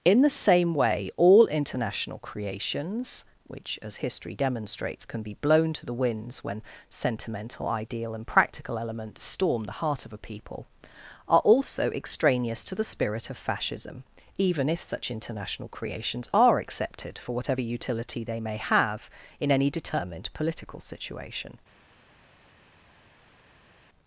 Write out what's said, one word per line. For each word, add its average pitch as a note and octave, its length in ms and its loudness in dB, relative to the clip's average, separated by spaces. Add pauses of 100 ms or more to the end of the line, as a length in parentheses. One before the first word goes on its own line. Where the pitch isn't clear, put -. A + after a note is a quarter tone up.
In A3 200 6
the C#4+ 80 6
same F3 420 8
way G#2+ 420 0
all G3 300 8
international B2 720 -4
creations C#3+ 1040 -2 (200)
(which, - 380 -10
as G#2 140 -2
history - 360 -2
demonstrates, A2+ 720 -4
can A#2 160 -8
be G#2+ 140 -10
blown D#3 380 2
to - 120 -6
the B2 80 -6
winds A#2 500 -2
when G#2+ 200 -6 (260)
sentimental, A2 800 -2
ideal A2+ 480 -6
and A2 100 -10
practical - 540 0
elements A2+ 420 -6
storm B2+ 440 4
the F#2 140 -12
heart D3+ 280 -4
of A#2 60 -14
a A2 40 -14
people) - 480 -12 (600)
are D#3 140 6
also - 500 4
extraneous B2 720 2
to - 100 -4
the - 100 0
spirit A2 460 0
of B2 80 -10
Fascism - 680 -4 (360)
even E3 300 2
if E3+ 120 -2
such - 300 -2
international A2 580 -6
creations - 640 -6
are G#3 240 6
accepted - 640 -2
for - 160 -6
whatever B2 260 -2
utility A#2 640 -4
they A2+ 160 -6
may A2 160 -6
have A2+ 540 -2 (320)
in C#3+ 100 0
any C#3 180 4
determined F#2 640 -6
political - 460 -6
situation. - 800 -10 (2500)